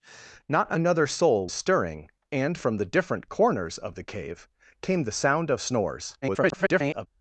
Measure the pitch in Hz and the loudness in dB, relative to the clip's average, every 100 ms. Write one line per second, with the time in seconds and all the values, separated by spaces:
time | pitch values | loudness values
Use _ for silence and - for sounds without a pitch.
0 | - - - - - 156 208 165 170 165 | -20 -20 -20 -20 -2 0 2 0 2 2
1 | 143 - 170 107 90 - - 185 90 78 | 2 4 4 4 0 -4 0 2 0 -6
2 | 76 _ _ 143 139 175 123 107 95 185 | -14 _ _ -2 -2 0 -2 0 0 0
3 | - 107 - - 226 131 85 - 101 92 | 0 -6 -6 2 2 2 -4 -8 -10 -10
4 | 90 104 82 85 - _ _ _ - 185 | -10 -10 -10 -12 -16 _ _ _ -2 0
5 | 117 - 139 151 160 123 - 123 90 64 | 0 0 2 2 0 -2 0 0 0 -4
6 | - - 135 98 185 - 190 190 143 147 | -12 -6 -4 2 0 2 2 2 2 -4
7 | 101 _ | -10 _